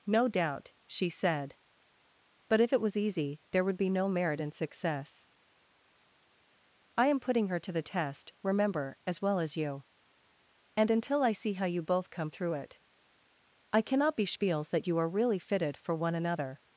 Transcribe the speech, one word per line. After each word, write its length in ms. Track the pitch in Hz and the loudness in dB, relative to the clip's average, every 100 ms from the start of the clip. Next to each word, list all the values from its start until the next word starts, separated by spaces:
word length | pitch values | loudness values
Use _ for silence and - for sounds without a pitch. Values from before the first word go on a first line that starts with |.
"No 220 | - 214 247 | 2 2 2
doubt," 460 | 196 160 139 - _ | 2 0 -4 -12 _
she 240 | - - 175 | -10 -4 -4
said. 460 | - 180 151 139 - _ _ _ _ _ _ _ _ _ | 0 0 0 -4 -12 _ _ _ _ _ _ _ _ _
"But 120 | 220 | 2
if 120 | 233 | 4
it 80 | 240 | 4
was 160 | 214 208 | 2 0
easy 460 | 214 175 143 151 _ | 0 0 -4 -6 _
there 120 | 185 | 0
would 140 | 185 190 | 0 0
be 120 | 190 | 0
no 200 | 185 196 | 2 2
merit 320 | 180 175 147 | 0 0 -2
in 100 | 151 | -4
success. 760 | - 156 - 170 143 143 - - _ _ _ _ _ _ _ _ _ _ _ _ _ _ _ _ - | -4 -6 -4 -4 -4 -8 -14 -18 _ _ _ _ _ _ _ _ _ _ _ _ _ _ _ _ 0
I 120 | 269 | 2
am 120 | 277 | 2
putting 280 | - 233 202 | 2 0 0
her 100 | 180 | -2
to 120 | - | -2
the 100 | 165 | -4
test, 500 | - 190 147 143 - _ | -2 -2 -4 -6 -14 _
remember, 560 | 196 196 208 175 135 - - | -2 2 0 0 -6 -6 -6
as 140 | 175 | -2
well 200 | 202 196 | 0 0
as 160 | 160 160 | -2 -2
you, 280 | 151 139 - _ _ _ _ _ _ _ _ - | -4 -6 -14 _ _ _ _ _ _ _ _ 0
and 140 | 214 | 4
until 320 | 226 - 285 | 2 2 2
I 100 | 254 | 2
see 220 | 214 220 | 2 -4
how 120 | 190 190 | -2 0
you 160 | 175 | -2
both 280 | 160 185 180 | 0 0 0
come 200 | - 156 | -6 -6
through 240 | - 175 | -4 -4
it, 260 | 151 - - _ _ _ _ _ _ _ _ _ | -4 -8 -18 _ _ _ _ _ _ _ _ _
I 100 | 220 | 0
cannot 340 | - 269 302 302 | 2 2 2 2
be 80 | |
spiels 460 | 202 - 196 156 151 | -2 0 0 0 0
that 160 | 170 175 | -2 2
you 120 | 165 | 2
are 100 | 165 | 2
really 300 | 196 247 190 | 2 2 0
fitted 380 | - 196 156 143 | 0 0 0 -4
for 180 | - | -4
one 200 | 160 165 | 0 0
another." 480 | 165 170 170 135 143 _ | 0 -2 -2 -4 -8 _